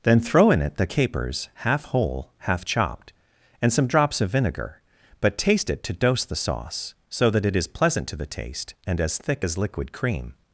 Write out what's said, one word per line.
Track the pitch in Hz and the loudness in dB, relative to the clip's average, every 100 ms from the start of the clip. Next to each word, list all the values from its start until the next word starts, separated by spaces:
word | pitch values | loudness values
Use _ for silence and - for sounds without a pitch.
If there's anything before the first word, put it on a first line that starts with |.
Then | 117 117 | 6 4
throw | 117 160 220 | 6 6 6
in | 110 | 6
it | 71 - | 0 0
the | |
capers, | 90 - 127 67 62 - - | -2 0 0 -2 -6 -8 -10
half | - 117 147 - | -6 -2 -2 0
whole, | 127 87 65 - _ | -2 0 -4 -10 _
half | - 90 | -4 -4
chopped, | - 123 85 - - _ _ _ _ _ | -2 -2 -2 -6 -20 _ _ _ _ _
and | 120 | 0
some | 131 127 | 2 2
drops | 156 147 - | 2 2 0
of | 98 | 0
vinegar, | 131 110 67 55 - _ _ _ - | 2 0 -2 -10 -12 _ _ _ -2
but | 107 - | 0 0
taste | 196 208 - | 0 0 0
it | 69 | -6
to | - | -6
dose | 87 123 127 | 0 0 0
the | - | -4
sauce | 78 - 60 58 - - _ _ | -4 -4 -6 -8 -12 -12 _ _
so | - 117 | 2 2
that | 104 | 4
it | 101 | 2
is | 92 - | 0 -2
pleasant | - 165 107 69 | 0 0 0 -6
to | 71 | -8
the | 69 | -8
taste | - 58 - - - | -8 -10 -10 -12 -10
and | - 85 | -4 0
as | 80 - | 0 -2
thick | - 139 | -4 -4
as | 90 87 | -2 -2
liquid | 101 - 69 | -4 -4 -10
cream. | - 127 76 60 - _ | -4 -4 -4 -8 -16 _